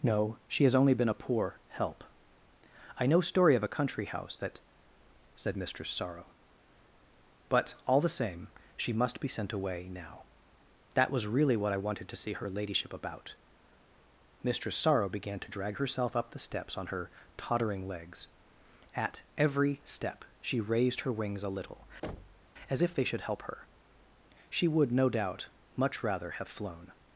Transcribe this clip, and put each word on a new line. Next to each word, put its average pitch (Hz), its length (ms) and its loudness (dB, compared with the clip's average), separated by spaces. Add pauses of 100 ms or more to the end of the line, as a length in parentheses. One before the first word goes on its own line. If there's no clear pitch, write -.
No, 110 440 2
she - 160 2
has 127 120 8
only 135 180 8
been 117 160 4
a 110 60 2
poor 110 540 -2
help, - 360 -4 (960)
I 127 40 2
know 160 160 6
STORY 175 340 6
of 104 80 2
a 104 60 0
COUNTRY 131 380 -2
HOUSE - 320 -8
that/ - 220 -6 (760)
said 110 200 -4
Mistress 92 360 -6
Sorrow.' 87 420 -6 (1160)
But, - 240 4 (120)
all 131 140 6
the 165 80 0
same, 92 400 -4 (260)
she - 200 -2
must 120 260 2
be 139 80 -2
sent 107 240 -4
away 92 340 -4
now. 90 380 -12 (680)
That 127 160 4
was 117 160 0
really 123 320 4
what 101 160 2
I - 20 0
wanted 101 320 -4
to - 80 -6
see - 160 -2
her - 160 -4
ladyship 101 460 -2
about.' - 420 -10 (1040)
Mistress 120 360 -2
Sorrow 120 320 2
began 101 300 -6
to - 100 -12
drag 101 260 -4
herself 127 400 -2
up 117 140 -2
the - 80 -10
steps - 400 -6
on 92 80 -6
her 90 240 -6 (260)
tottering 107 500 -2
legs. 87 420 -8 (680)
At - 280 -4 (140)
every 143 480 2
step - 400 -6 (160)
she - 180 -2
raised 113 420 2
her 131 120 -2
wings 101 320 -2
a 101 60 -2
little, - 360 -8 (840)
as 131 120 0
if 175 120 2
they 131 100 2
should 110 180 -2
help 107 200 -4
her. - 260 -12 (840)
She - 160 0
would, 151 280 4
no 131 160 6
doubt, 101 400 -2 (260)
much 131 260 0
rather 90 300 -2
have - 160 -6
flown. 87 460 -10 (220)